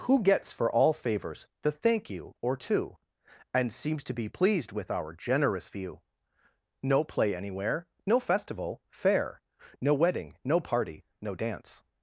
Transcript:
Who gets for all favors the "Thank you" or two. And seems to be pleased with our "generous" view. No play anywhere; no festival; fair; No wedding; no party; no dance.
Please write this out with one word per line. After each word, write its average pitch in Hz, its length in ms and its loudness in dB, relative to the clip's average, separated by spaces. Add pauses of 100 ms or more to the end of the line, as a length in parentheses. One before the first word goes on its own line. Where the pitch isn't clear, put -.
Who 254 180 4
gets 185 280 2
for - 200 0
all 135 220 4
favors 95 520 -4 (160)
the 147 100 2
"Thank 226 380 0
you" 87 320 -8
or 127 160 0
two. 131 420 -2 (560)
And 123 200 0
seems 151 320 -4
to - 80 -6
be 113 160 -4
pleased 185 420 0
with 101 200 -4
our 85 220 -4
"generous" 120 560 0
view. 92 340 -8 (760)
No 135 220 2
play 107 320 0
anywhere; 101 540 -4 (180)
no 165 140 4
festival; 104 680 -2
fair; 175 520 0 (400)
No 143 120 4
wedding; 135 520 0
no 156 160 2
party; 107 420 -4 (180)
no 101 140 -4
dance. - 480 -6 (200)